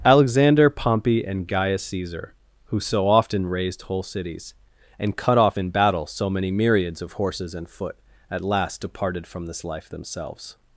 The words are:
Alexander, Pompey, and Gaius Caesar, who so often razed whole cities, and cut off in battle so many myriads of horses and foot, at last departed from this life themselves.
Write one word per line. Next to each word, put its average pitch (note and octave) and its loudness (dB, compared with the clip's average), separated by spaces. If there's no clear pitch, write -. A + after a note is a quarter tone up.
Alexander, C#3+ 6
Pompey, A2+ 0
and F#2+ -4
Gaius F#2+ 0
Caesar, F2+ -8
who G#2+ -2
so G2 0
often G#2 2
razed F#2 -4
whole F#2+ -6
cities, F2 -10
and G#2 -4
cut B2 2
off G#2+ 4
in F#2 -2
battle F#2+ 2
so - -4
many F#2+ -2
myriads G2 0
of E2+ -10
horses F#2 -6
and E2 -10
foot, - -10
at F2+ -6
last G2 -4
departed F2+ -6
from F2 -10
this - -12
life D#2+ -10
themselves. - -14